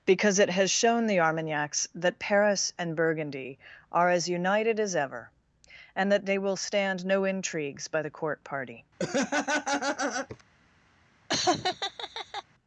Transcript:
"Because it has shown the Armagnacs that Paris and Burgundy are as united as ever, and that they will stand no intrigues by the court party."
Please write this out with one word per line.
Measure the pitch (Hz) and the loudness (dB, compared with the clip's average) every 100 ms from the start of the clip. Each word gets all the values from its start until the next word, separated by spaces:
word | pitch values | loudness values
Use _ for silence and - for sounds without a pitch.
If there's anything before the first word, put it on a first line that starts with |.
"Because | - 185 214 190 | 4 4 4 4
it | 202 | 4
has | 185 190 | 4 2
shown | - 233 233 | 4 2 4
the | 226 190 | 2 4
Armagnacs | 160 160 160 151 147 - 175 | 4 2 -2 -2 -2 -4 -6
that | 175 180 240 | -2 -2 -2
Paris | - 202 208 190 - | 0 4 4 2 -2
and | - 170 | -4 -4
Burgundy | 160 165 156 151 139 127 139 - - _ | 0 0 0 -4 -6 -10 -14 -20 -20 _
are | - 175 | 2 4
as | 175 165 | 2 0
united | 175 180 208 220 220 | 0 2 2 2 0
as | 208 | 0
ever, | 170 135 123 113 _ _ _ _ - - | 0 -2 -6 -14 _ _ _ _ -20 -10
and | - 196 | -2 2
that | 202 | 2
they | 196 196 | 2 0
will | 196 185 | 0 -2
stand | - 208 196 185 | -2 0 0 -2
no | 185 196 | 0 2
intrigues | 190 190 - 165 143 147 - | 2 -2 -4 -4 -6 -8 -6
by | 156 | -4
the | 151 | -4
court | - 160 135 | -6 -6 -6
party." | - 139 127 113 _ _ - - 254 285 277 294 - 285 277 294 262 240 262 - _ _ _ _ _ _ _ _ _ 320 - - 359 - 403 - 440 453 - 415 _ _ | -8 -8 -8 -14 _ _ -4 -2 -2 -2 -2 -4 -2 -2 -2 -4 -4 -6 -8 -14 _ _ _ _ _ _ _ _ _ -2 0 0 -2 -4 -8 -8 -14 -12 -12 -14 _ _